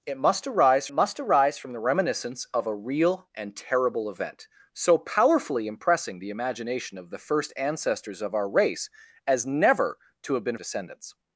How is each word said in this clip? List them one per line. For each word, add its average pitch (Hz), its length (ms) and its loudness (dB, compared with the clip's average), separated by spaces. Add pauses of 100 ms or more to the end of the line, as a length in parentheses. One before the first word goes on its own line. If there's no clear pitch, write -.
It 139 120 -6
must 160 300 2
arise 143 440 4
must 180 280 0
arise 147 380 4
from 127 160 -12
the 117 60 -8
reminiscence 127 720 -2
of 117 120 0
a 110 100 -2
real 147 600 0
and 101 220 -10
terrible 120 520 0
event, 90 380 -10 (260)
so - 240 4
powerfully 160 720 2
impressing 107 520 0
the 98 100 -8
imagination 117 680 -6
of 87 140 -14
the 92 80 -10
first 151 380 -2
ancestors 123 640 -4
of 98 120 -4
our 101 160 0
race 131 400 0 (380)
as 127 180 2
never 135 520 2 (260)
to 143 120 -2
have 120 80 -2
been 117 140 -4
descendants. 95 600 -10 (220)